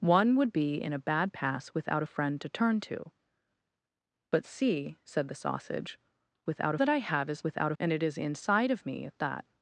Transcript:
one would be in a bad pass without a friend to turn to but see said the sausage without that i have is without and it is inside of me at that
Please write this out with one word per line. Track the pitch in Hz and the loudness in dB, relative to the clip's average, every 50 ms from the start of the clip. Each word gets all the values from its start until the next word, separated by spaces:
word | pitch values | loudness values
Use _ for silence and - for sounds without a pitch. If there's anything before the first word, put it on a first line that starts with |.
one | - 170 170 185 214 240 254 | 6 6 6 6 8 6 6
would | 269 285 233 | 4 4 2
be | - 160 151 147 147 - | 2 2 0 2 0 -2
in | - 147 147 | -2 -4 -4
a | 139 | -4
bad | - - 156 156 180 190 | -2 0 0 0 0 -2
pass | - - 139 135 135 131 - - _ | -2 -4 -2 -2 -2 -4 -6 -6 _
without | 160 - - 156 156 | -4 -2 0 -2 -2
a | 156 | -2
friend | - - - 147 143 143 143 | -2 -2 -2 0 0 -2 -2
to | - 156 | -6 -8
turn | - - 233 226 220 214 | -2 0 2 2 2 0
to | - - - - - 156 _ _ _ _ _ _ _ _ _ _ _ _ _ _ _ _ _ _ _ _ _ _ _ _ | -2 -4 -8 -8 -8 -12 _ _ _ _ _ _ _ _ _ _ _ _ _ _ _ _ _ _ _ _ _ _ _ _
but | - 160 - | 0 0 0
see | - - - 269 254 180 143 139 139 160 _ _ | -2 -4 0 0 2 2 0 -4 -8 -10 _ _
said | - - 156 139 | -4 -4 -4 -2
the | 139 151 | -2 -8
sausage | - - 139 131 135 - - - 139 - - - _ _ _ _ _ _ _ _ _ _ | -6 -4 -4 -4 -4 -6 -6 -8 -6 -6 -8 -14 _ _ _ _ _ _ _ _ _ _
without | - 156 - - 151 151 | -6 -4 -2 -2 -2 2
that | 151 269 285 | 2 2 2
i | 302 | 2
have | 294 214 165 160 143 139 151 | 0 0 0 -2 -2 0 -2
is | 151 151 | -6 -4
without | - 160 - - 156 151 156 - | -4 -4 -2 0 -2 -2 0 0
and | 175 170 | 0 0
it | 160 151 165 | 0 2 0
is | 156 143 | -2 -2
inside | 139 151 147 151 - - - 202 214 240 262 | -2 -4 -4 -4 -4 0 2 2 4 4 2
of | 262 196 _ | -2 -2 _
me | 180 170 131 - | -8 -8 -8 -10
at | 143 _ _ | -10 _ _
that | 156 139 131 - - _ _ _ | -4 -4 -4 -6 -10 _ _ _